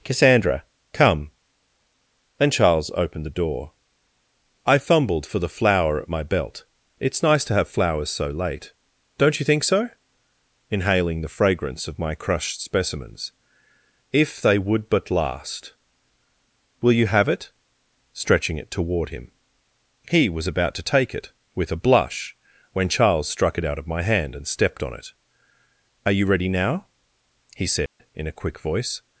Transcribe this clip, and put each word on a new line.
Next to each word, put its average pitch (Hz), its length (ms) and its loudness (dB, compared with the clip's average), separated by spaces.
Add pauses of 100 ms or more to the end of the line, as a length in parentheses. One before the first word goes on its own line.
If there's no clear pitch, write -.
"Cassandra, 127 600 4 (300)
come." 80 380 2 (1040)
Then - 140 2
Charles 85 440 4
opened 82 300 -2
the 78 40 -8
door. 76 440 -6 (920)
I 135 120 4
fumbled 120 480 2
for - 140 -4
the 85 100 -2
flower 90 520 2
at - 80 -14
my 80 140 -4
belt. 76 420 -4 (340)
"It's - 240 -4
nice 151 220 4
to - 80 -4
have 98 140 2
flowers 80 420 -2
so 73 200 -4
late; 73 440 -6 (440)
don't 147 220 2
you 143 60 -4
think 151 180 0
so?" 214 260 0 (800)
inhaling 90 520 0
the 78 60 -6
fragrance 78 600 -2
of 78 120 -12
my 80 160 -4
crushed - 480 -4
specimens; 67 680 -6 (800)
"if - 300 0
they 104 160 4
would 104 320 -2
but - 220 0
last. 71 640 -4 (1080)
Will 123 120 4
you 117 140 4
have 101 200 4
it?" - 240 -6 (600)
stretching - 440 2
it - 140 -12
toward 85 380 -2
him. 62 220 -12 (800)
He 156 200 4
was 82 180 -4
about 87 280 -2
to - 80 -10
take 135 300 0
it, - 180 -10 (240)
with 90 160 -2
a - 40 -2
blush, 98 600 2 (380)
when 95 160 0
Charles 87 400 2
struck - 280 0
it 85 80 -4
out 73 120 -4
of 76 100 -12
my 82 140 -4
hand 87 340 -2
and 71 120 -12
stepped - 340 -2
on 64 120 -6
it. - 200 -16 (920)
"Are 101 60 2
you 98 140 2
ready 92 240 2
now?" 95 380 -2 (680)
he 95 120 -4
said, - 360 -6 (120)
in 78 120 -8
a 78 40 -6
quick - 280 -8
voice. 87 420 -6 (180)